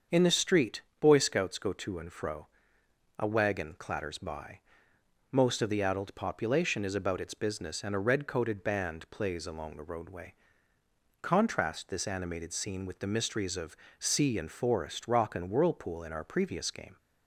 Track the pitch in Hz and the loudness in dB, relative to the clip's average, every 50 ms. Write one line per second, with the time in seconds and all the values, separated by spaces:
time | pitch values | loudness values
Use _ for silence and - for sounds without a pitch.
0 | _ _ - 170 180 175 165 - - - 190 170 127 101 - - _ _ _ _ | _ _ 4 6 6 6 6 4 2 4 4 4 4 2 -4 -12 _ _ _ _
1 | - 151 151 139 - - - 104 95 90 - - - 101 90 - - 110 95 85 | 10 10 10 10 8 4 2 0 0 0 -4 -4 -4 -4 -4 -4 -6 -6 -6 -6
2 | 80 87 - - - 80 78 76 - _ _ _ _ _ _ _ _ _ _ _ | -8 -10 -10 -6 -6 -6 -6 -6 -12 _ _ _ _ _ _ _ _ _ _ _
3 | _ _ _ - 107 107 107 113 104 104 98 95 80 78 95 _ - - 90 76 | _ _ _ -4 -2 2 4 4 4 4 2 0 -6 -8 -10 _ -8 -6 -4 -4
4 | 78 76 76 - - 82 76 71 - - - - _ _ - _ _ _ _ _ | -4 -6 -8 -8 -8 -8 -8 -8 -10 -14 -18 -20 _ _ -20 _ _ _ _ _
5 | _ _ _ _ _ _ - 131 131 123 - - 120 98 104 104 98 95 95 98 | _ _ _ _ _ _ 2 2 4 4 2 0 0 0 0 0 2 2 0 0
6 | 101 - _ - 101 92 - - - 110 131 165 175 - - - 101 95 98 101 | -4 -8 _ -6 -6 -6 -4 -4 -2 0 0 0 2 0 -2 -2 -2 -2 -2 0
7 | 92 98 92 90 90 - - _ - 107 104 - 95 80 80 - - 101 101 98 | 0 0 -2 -2 -4 -10 -6 _ -4 -4 -4 -4 -8 -8 -8 -6 -6 -4 -4 0
8 | 98 117 131 147 143 - - 131 117 113 107 95 - 110 104 101 92 85 80 80 | 2 2 2 2 0 -2 -2 0 0 0 -2 -2 -2 -2 0 0 -2 -4 -6 -8
9 | - _ - - 110 95 87 85 85 92 80 80 78 78 73 76 76 82 85 82 | -14 _ -6 -4 -2 -2 -2 -4 -6 -8 -8 -8 -8 -10 -10 -12 -10 -8 -8 -8
10 | 85 90 92 87 85 - _ _ _ _ _ _ _ _ _ _ _ _ _ _ | -8 -10 -14 -14 -14 -16 _ _ _ _ _ _ _ _ _ _ _ _ _ _
11 | _ _ _ _ - - 170 196 226 220 - - 90 80 - - - - 98 90 | _ _ _ _ -2 2 4 4 4 4 2 0 0 0 -2 -8 -8 -6 -6 -4
12 | - 107 95 92 90 87 85 85 82 82 - - - 107 95 92 95 92 90 _ | -4 -4 -4 -4 -4 -4 -4 -6 -6 -6 -6 -6 -6 -6 -6 -6 -6 -6 -6 _
13 | - 98 104 113 113 - - 113 98 92 87 90 82 - - _ - - - _ | -4 -2 0 0 -2 -2 -2 -4 -4 -2 -4 -6 -6 -8 -12 _ -20 -20 -16 _
14 | - - - - 151 135 113 95 78 78 - - - 120 120 95 76 - - - | -2 -2 2 2 2 2 2 -2 -4 -6 -6 -2 2 2 2 2 0 -4 -8 -10
15 | - - 120 117 110 - - 87 87 92 101 131 170 175 - - - 95 85 82 | -2 2 4 4 4 2 -2 -6 -4 0 2 2 2 2 0 -2 -6 -8 -8 -8
16 | 85 80 80 78 78 - - 175 196 180 98 80 - - _ - - - 95 _ | -8 -8 -8 -8 -8 -2 0 0 0 0 -2 -6 -6 -6 _ -8 -16 -16 -20 _
17 | _ _ _ _ _ | _ _ _ _ _